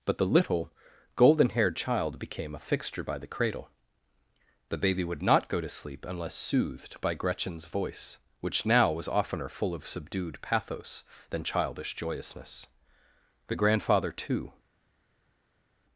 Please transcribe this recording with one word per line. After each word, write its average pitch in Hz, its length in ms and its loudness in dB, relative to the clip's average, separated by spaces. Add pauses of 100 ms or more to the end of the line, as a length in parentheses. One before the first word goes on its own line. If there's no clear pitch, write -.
But - 120 0
the 95 80 2
little, 95 460 2 (440)
golden 135 340 8
haired 98 260 2
child 82 440 -2
became 76 360 -6
a 71 40 -12
fixture - 440 -4
by 71 140 -4
the 69 100 -10
cradle. 101 420 -4 (1000)
The - 80 -2
baby 92 260 2
would 85 180 -4
not 120 280 4
go 90 120 0
to 80 80 -6
sleep - 380 -6
unless 85 260 -4
soothed - 680 -2
by 87 120 0
Gretchen's 85 520 -2
voice, - 520 -4 (220)
which - 260 -2
now 110 260 6
was 80 160 -2
oftener 87 420 -2
full 92 260 -2
of 80 100 -10
subdued 85 560 -6
pathos - 600 -4 (260)
than 82 140 -4
childish 76 500 -2
joyousness. - 760 -6 (800)
The - 80 0
grandfather, 101 560 4
too 92 420 -2 (1400)